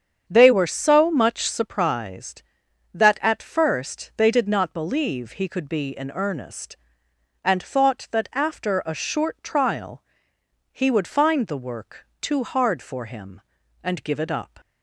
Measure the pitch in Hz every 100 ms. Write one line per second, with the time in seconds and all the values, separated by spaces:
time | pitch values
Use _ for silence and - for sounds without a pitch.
0 | _ _ _ 175 254 214 175 - - 294
1 | 330 302 226 - - - 170 - 170 120
2 | 104 95 - - _ _ _ _ _ 170
3 | 214 208 220 220 - - 311 131 131 -
4 | - - 220 240 202 208 180 170 160 285
5 | 269 127 117 - 190 185 143 156 139 -
6 | 135 156 202 160 101 - - - _ _
7 | _ _ _ _ 180 185 - 269 269 247
8 | - 226 214 262 302 - 220 190 - 156
9 | - 302 311 - - 294 254 143 92 110
10 | _ _ _ _ _ _ _ - 269 233
11 | 175 - 302 311 214 139 127 117 - -
12 | _ _ - 285 233 262 247 165 - 127
13 | 110 113 98 92 _ _ _ _ 175 180
14 | - 143 156 139 - - _ _